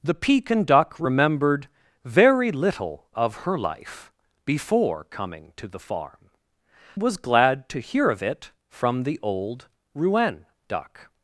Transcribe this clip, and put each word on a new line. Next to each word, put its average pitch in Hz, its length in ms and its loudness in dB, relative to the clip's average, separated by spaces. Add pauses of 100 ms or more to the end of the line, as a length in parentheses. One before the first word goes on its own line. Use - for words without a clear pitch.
The 165 120 0
Pekin 233 480 2
Duck 147 360 4
remembered 143 680 2 (360)
very 240 480 4
little 131 640 -4
of 113 240 -2
her 92 200 -4
life - 540 -8 (320)
before 143 580 -2
coming 82 540 -12
to 110 100 -14
the 92 140 -14
farm, - 500 -10 (640)
was 208 220 -2
glad 127 500 2
to 135 140 -8
hear 269 280 -2
of 107 140 -4
it - 300 -6 (160)
from 123 340 -2
the 143 180 -4
old 104 460 -6 (260)
Rouen 170 520 -2 (240)
Duck. - 420 -8 (120)